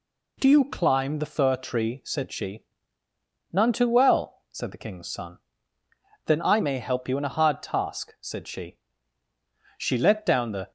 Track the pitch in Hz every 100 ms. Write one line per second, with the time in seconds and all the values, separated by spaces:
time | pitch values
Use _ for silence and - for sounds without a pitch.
0 | _ _ _ _ 269 294 277 - 160 135
1 | 135 151 127 - 135 131 - 120 113 131
2 | - - 135 - 98 107 _ _ _ _
3 | _ _ _ _ _ 170 233 - 240 233
4 | 269 113 78 _ _ - 110 - - 90
5 | - - 87 87 _ _ _ _ _ _
6 | _ _ - 156 170 214 151 135 117 127
7 | - 135 143 156 156 143 - 139 85 -
8 | - _ - 104 85 - 90 _ _ _
9 | _ _ _ _ _ _ _ _ - 123
10 | 160 214 - 131 120 101 95